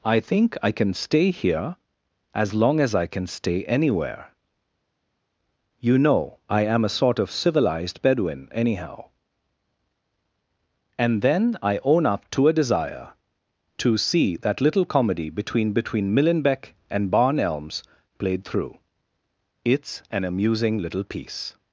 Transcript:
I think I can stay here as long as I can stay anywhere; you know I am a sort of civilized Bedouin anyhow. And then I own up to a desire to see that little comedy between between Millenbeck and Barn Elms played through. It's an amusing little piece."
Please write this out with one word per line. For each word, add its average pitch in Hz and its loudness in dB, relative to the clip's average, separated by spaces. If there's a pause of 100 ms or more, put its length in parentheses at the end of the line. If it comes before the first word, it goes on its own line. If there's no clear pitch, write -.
I 113 4
think 214 0
I 107 2
can 101 0
stay 165 2
here 98 -2 (580)
as 107 -2
long 123 2
as 123 0
I 87 2
can 92 -6
stay 90 -4
anywhere; 92 -2 (1500)
you 120 4
know 123 2 (100)
I 104 2
am 110 2
a 98 -4
sort 123 2
of 98 -2
civilized 90 -2
Bedouin 92 0
anyhow. 110 -4 (1900)
And 117 0
then 196 2
I 101 0
own 156 4
up 101 -2
to 135 2
a 160 4
desire 85 -2 (680)
to 113 2
see 110 0
that - -4
little 165 2
comedy 90 0
between 104 -2
between 104 0
Millenbeck 143 0 (160)
and 101 -2
Barn 127 2
Elms 80 -6 (340)
played 95 -2
through. 80 -4 (880)
It's - -2 (100)
an 98 -2
amusing 110 0
little 92 -4
piece." - -12 (160)